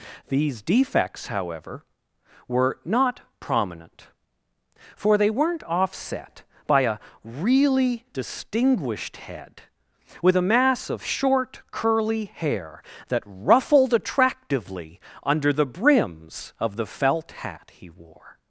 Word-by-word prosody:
These 140 -4 -1
defects, 185 - +1
however, 85 -5 -7 0.6
were 130 +1 0
not 250 +6 +1 0.2
prominent, 85 -4 -4 0.9
for 210 0 +3
they 210 0 +3
weren't 310 +8 -1
offset 180 +2 -4 0.2
by 140 -2 +5
a 110 -5 0 0.2
really 250 - +2
distinguished 175 - -2
head - - -14 0.6
with 185 +1 +5
a 185 - +4
mass 245 +7 +3
of - - -5
short, 265 -1 0
curly 225 -1 0
hair 125 - -5 0.2
that - - -1
ruffled 250 - +4
attractively 135 - -1 0.2
under 145 0 +2
the 150 +1 +2
brims 140 - 0
of 115 -3 -2
the 115 0 -3
felt 140 +7 -1
hat - - -11
he 90 - -18
wore. 85 -1 -22
165 Hz, 110 wpm, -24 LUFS, -, 0.9 s, by